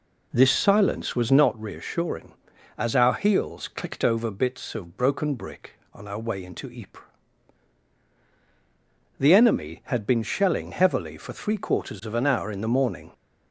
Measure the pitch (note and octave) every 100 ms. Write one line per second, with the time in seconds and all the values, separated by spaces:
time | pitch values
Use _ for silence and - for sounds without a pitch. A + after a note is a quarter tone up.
0 | _ _ _ A#2+ C3 - - G3+ D#3 -
1 | - B2 A#2 C#3 C#3 G#2+ G#2+ E2 - -
2 | E3+ E2+ E2+ - _ _ - - A#2 B2+
3 | A#2+ A#2+ G#3 F#3+ D#2+ E2+ - - E3+ -
4 | B2 A2+ A2+ G2 B2+ - - A2 F2 -
5 | C3 D3 D3+ B2+ E2+ - - _ _ -
6 | G#2 G#2 A2+ G2 F2+ F2+ C#3 A#2 G2 -
7 | - _ _ _ _ _ _ _ _ _
8 | _ _ _ _ _ _ _ _ _ _
9 | _ _ C#3 F#3+ A#3+ A2+ D#2 E2 - A#2+
10 | G#2 A#2 A2 - G3 G#2 E2 - F#3 C3+
11 | D#2+ D#2 - - - G#3+ - A#2 - G#2
12 | A2+ A#2 C#3 A#2 F#2+ G2 A2 B2+ C3 D#2+
13 | D#2 - _ _ _